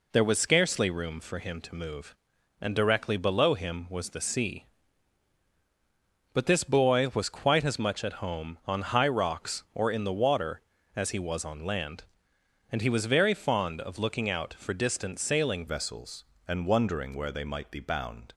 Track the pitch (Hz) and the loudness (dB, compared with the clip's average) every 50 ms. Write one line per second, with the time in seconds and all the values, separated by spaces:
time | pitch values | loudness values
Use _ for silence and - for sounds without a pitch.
0 | _ _ - 120 110 107 107 - - - 156 170 180 - - - 107 92 85 85 | _ _ 4 4 6 6 4 2 4 4 4 4 4 2 2 0 0 2 2 -2
1 | 85 82 78 80 - - 95 87 - 98 85 82 - - - 85 85 80 76 71 | -4 -4 -6 -8 -8 -8 -8 -6 -6 -6 -6 -6 -8 -10 -8 -6 -6 -6 -6 -8
2 | 71 - - _ _ _ _ _ _ _ _ _ 107 104 101 107 107 107 110 107 | -12 -14 -20 _ _ _ _ _ _ _ _ _ -4 0 2 4 4 4 4 2
3 | - - 107 98 90 101 95 104 139 170 143 87 92 87 85 87 87 87 92 90 | 2 -2 -2 2 2 2 4 4 4 4 4 0 -2 -4 -4 -6 -8 -6 -6 -6
4 | 85 - - - - - - 127 120 92 92 - - _ _ _ _ _ _ _ | -6 -6 -8 -6 -6 -2 -2 -2 -2 -2 -6 -10 -16 _ _ _ _ _ _ _
5 | _ _ _ _ _ _ _ _ _ _ _ _ _ _ _ _ _ _ _ _ | _ _ _ _ _ _ _ _ _ _ _ _ _ _ _ _ _ _ _ _
6 | _ _ _ _ _ _ _ 131 123 - 180 165 - - 135 139 131 127 127 127 | _ _ _ _ _ _ _ 0 2 4 2 2 2 2 4 4 6 6 4 4
7 | 131 131 - 110 98 - - - - 139 147 160 139 147 127 - 110 104 98 - | 2 2 0 -2 -2 -2 -8 0 2 4 4 4 4 0 -2 0 0 0 0 0
8 | - 101 - - 104 90 85 80 80 80 85 - _ - 98 98 95 - - 120 | -4 -6 -6 -4 -6 -4 -4 -4 -6 -8 -10 -8 _ -2 -2 -2 -2 2 4 4
9 | 131 147 131 110 95 85 80 - _ - - - _ _ _ - 110 113 104 113 | 4 4 2 2 0 0 -2 -4 _ -8 -8 -8 _ _ _ 0 0 0 2 0
10 | 104 98 92 98 120 139 147 127 85 80 - - _ _ _ _ _ _ _ 107 | -2 -2 0 2 4 4 4 2 0 -4 -6 -10 _ _ _ _ _ _ _ -4
11 | 98 - - 98 87 82 82 82 - 78 78 76 80 95 104 95 80 73 80 - | -4 -2 -2 -4 -2 -2 -4 -4 -4 -8 -8 -6 -4 -4 -2 -2 -4 -6 -8 -14
12 | - _ _ _ _ _ _ _ _ _ _ _ _ _ - 113 104 131 117 113 | -16 _ _ _ _ _ _ _ _ _ _ _ _ _ -4 0 0 2 2 2
13 | 104 113 127 156 190 214 202 - - - 123 104 95 85 80 82 110 - 90 - | 2 2 4 4 4 4 2 0 0 0 2 2 0 0 -4 -6 -8 -8 -4 -4
14 | 104 110 - 120 113 104 92 85 80 - - - - - 95 90 120 123 - - | -4 -2 -2 -2 -2 0 0 -2 -4 -6 -10 -10 -6 -6 -2 -2 0 -2 -2 -4
15 | - 92 90 - - - 147 151 156 135 98 87 85 76 78 73 - - 58 58 | -6 -8 -6 -6 -2 0 2 2 2 0 -2 -4 -4 -4 -4 -4 -4 -6 -8 -10
16 | 62 - - - _ _ _ _ _ - 87 90 87 87 107 117 117 98 87 76 | -14 -14 -16 -16 _ _ _ _ _ -4 -2 -2 2 4 4 4 4 2 0 -2
17 | 67 67 67 69 73 71 73 76 73 73 71 73 73 - - 73 67 - 82 71 | -4 -6 -6 -4 -4 -4 -4 -4 -6 -4 -6 -6 -8 -8 -12 -10 -4 -4 -4 -4
18 | 64 60 57 58 57 - - | -4 -6 -10 -14 -18 -18 -20